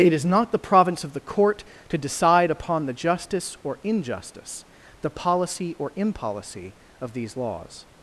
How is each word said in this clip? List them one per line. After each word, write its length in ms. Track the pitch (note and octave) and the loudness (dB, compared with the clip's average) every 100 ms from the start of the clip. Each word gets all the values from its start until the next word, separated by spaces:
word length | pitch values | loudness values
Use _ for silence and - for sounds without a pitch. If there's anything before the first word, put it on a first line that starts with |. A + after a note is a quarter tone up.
It 120 | F3+ | 6
is 120 | D#3 | 4
not 260 | E3 F#3+ A#3 | 2 2 2
the 60 | - | -2
province 460 | - F#3+ F3+ E3+ | 4 6 6 0
of 100 | D3 | -8
the 60 | C#3 | -10
court 440 | - - G#3 G#3 - - - | -6 2 2 2 -12 -20 -6
to 80 | E3 | -4
decide 540 | C3+ - E3+ F3 F3 | -4 2 6 6 6
upon 340 | D#3 - D#3+ | 0 -2 -2
the 80 | C#3 | -2
justice 640 | B2+ E3 F3 - F#3 - - | -2 0 0 -2 -4 -6 -8
or 160 | C#3+ B2 | -8 -6
injustice, 800 | G3+ A3 B2 F#2+ - - - - - - - - | -2 -2 -2 -6 -8 -18 -16 -16 -16 -20 -20 -8
the 100 | D#3 | -8
policy 640 | - F3+ F3+ F3 - F3 - | -2 0 0 0 -4 -6 -6
or 140 | D3 - | -6 -2
impolicy, 800 | G#3+ - A2+ G#2 - G2 F2+ - - - | -2 -2 -6 -6 -10 -14 -16 -18 -20 -14
of 120 | B2+ | -10
these 220 | A#2+ A2+ | -8 -8
laws. 520 | B2+ A#2+ F2 F2 - - - | -6 -6 -6 -12 -18 -20 -20